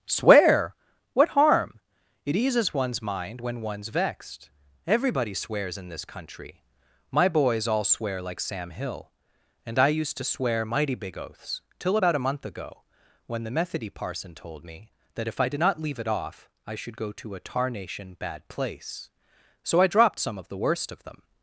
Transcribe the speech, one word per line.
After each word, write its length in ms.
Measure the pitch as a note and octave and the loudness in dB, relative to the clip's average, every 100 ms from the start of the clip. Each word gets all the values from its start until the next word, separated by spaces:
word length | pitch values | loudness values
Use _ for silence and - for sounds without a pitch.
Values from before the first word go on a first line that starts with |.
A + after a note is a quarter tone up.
"Swear! 680 | - - A#2+ C4 F4+ B2 E2+ _ _ _ _ | -4 4 10 10 10 4 2 _ _ _ _
What 160 | A#3 E4 | 2 4
harm? 500 | C#4 D4+ C#3+ G2 - _ _ _ _ | 6 6 4 2 -10 _ _ _ _
It 100 | - | -2
eases 380 | E3+ C4 A#3+ G#3 | 0 2 0 0
one's 280 | C#3 B2+ A#2+ | -2 -2 -4
mind 400 | G#2+ F#2+ F2+ A#2+ | -4 -4 -6 -6
when 220 | A#2+ A#2+ | -6 -4
one's 280 | A2 G#2 A2 | -6 -6 -4
vexed. 640 | C#3 F3+ F#2+ - - - _ _ _ - | -2 -2 -6 -16 -18 -20 _ _ _ 0
Everybody 480 | A3+ C4 C#3 A2+ | 2 2 0 -2
swears 420 | F#2+ - G#2+ F#2+ F#2 | -4 -4 -4 -4 -6
in 120 | F2+ | -8
this 160 | E2 | -10
country. 580 | - F#2+ D#2+ - C#2+ - _ _ _ _ _ | -10 -12 -12 -14 -14 -16 _ _ _ _ _
My 180 | C#3 F#3 | 2 4
boys 380 | D#3 C3+ A2+ A2+ | 6 4 2 2
all 180 | G#2+ | 0
swear 360 | G2+ - G#2+ F#2+ | 2 0 0 -2
like 200 | F2+ F2+ | -6 -6
Sam 300 | - F#2+ F2 | -6 -6 -8
Hill; 400 | E2 C3+ F2 - _ _ _ _ _ | -6 -6 -6 -12 _ _ _ _ _
and 120 | - A#2 | -2 4
I 120 | C#3 | 4
used 280 | D#3 D#3 - | 4 -2 -6
to 80 | |
swear 400 | B2+ - B2 A2+ | -6 -2 0 0
mighty 300 | A2 B2 D3 | 0 0 0
big 220 | A2+ F#2+ F2+ | -2 -6 -8
oaths 440 | C#2+ - - - _ _ | -12 -12 -12 -12 _ _
till 180 | F3+ | 0
about 200 | G#3 F3+ | 2 2
a 100 | D3+ | 2
month 200 | B2+ C#3+ | 0 -4
ago, 380 | G2+ F2+ D2+ - _ _ _ _ - | -8 -8 -10 -12 _ _ _ _ -6
when 160 | A#2 | -4
the 80 | A2+ | -2
Methody 380 | C3+ E3+ D#3 A2 | -2 -2 -4 -6
parson 460 | - F#2+ E2+ F2 | -6 -6 -6 -10
told 300 | E2 E2+ D#2 | -12 -12 -12
me 260 | E2 E2 G#2+ _ _ | -12 -14 -18 _ _
that 140 | - A2+ | -6 -6
if 120 | - | -2
I 80 | C3 | -2
did 120 | C#3+ | 2
not 220 | F3 D#3+ | 0 0
leave 180 | D#3 A#2+ | -6 -4
it 100 | A2 | -2
off 420 | G#2 D#2 - - _ - | -2 -4 -10 -20 _ -10
I 80 | |
should 220 | A2 - A2+ | -8 -8 -6
go 160 | A2 | -8
to 220 | - G#2+ | -6 -10
a 60 | F#2+ | -10
tarnation 720 | - B2 B2+ A2+ F#2 - F#2 | -4 -2 -2 -4 -8 -10 -12
bad 340 | F2+ F2+ D#2 _ | -8 -8 -8 _
place; 640 | - B2+ D2+ - - - _ _ _ _ _ | -6 -6 -6 -12 -14 -16 _ _ _ _ _
so 180 | - E3 | 0 4
I 60 | F#3 | 4
dropped 320 | G#3 A3+ - | 6 4 4
some 200 | C3 G2+ | -6 -6
of 100 | F2+ | -8
the 100 | F#2+ | -2
worst 320 | A#2+ E3+ - | 0 0 -4
of 140 | F2+ | -12
them." 180 | - - _ _ | -14 -18 _ _